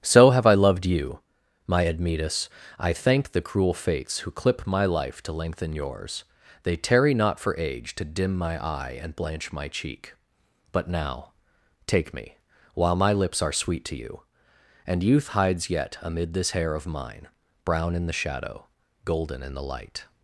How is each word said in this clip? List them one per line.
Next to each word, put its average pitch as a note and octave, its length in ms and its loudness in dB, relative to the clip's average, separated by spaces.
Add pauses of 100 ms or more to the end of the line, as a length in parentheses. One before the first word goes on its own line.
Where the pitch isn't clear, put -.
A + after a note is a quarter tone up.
So B2+ 280 10
have B2 160 6
I G#2+ 80 10
loved F#2+ 320 6
you, D#2+ 320 0 (480)
my F2 180 2
Admetus, D#2+ 640 -2 (300)
I F2 120 0
thank C3 420 2
the - 80 0
cruel F#2 340 0
fates - 440 -4
who - 120 -8
clip - 340 -2
my G2 180 0
life D#2 380 -2
To - 100 -10
lengthen D#2+ 420 -6
yours, C#2 500 -10 (400)
they F2 120 0
tarry C3 380 4
not G#2+ 260 2
for - 160 -2
age C2 400 -6
To - 100 -6
dim F#2 300 -2
my E2 280 -4
eye C2+ 360 -6
and E2 160 -10
blanch D#2+ 380 -6
my C#2+ 140 -8
cheek, - 480 -10 (560)
but F2 180 -2
now D2 440 -4 (520)
Take - 300 0
me, - 220 -14 (360)
while F2 220 2
my G2 180 4
lips G2 300 0
are D2+ 100 -2
sweet - 320 -4
to - 100 -8
you A1+ 280 -12 (640)
And F2+ 180 0
youth C#3 240 4
hides F#2 420 2
yet D#2+ 320 -4
amid E2 300 -4
this F2+ 200 -2
hair E2 220 -2
of D2+ 120 -6
mine, C#2 420 -10 (380)
Brown E2+ 280 0
in E2+ 120 -2
the E2 80 -4
shadow, B1 540 -8 (360)
golden D#2+ 380 -4
in C2+ 120 -10
the C#2 100 -8
light. B1+ 420 -10 (180)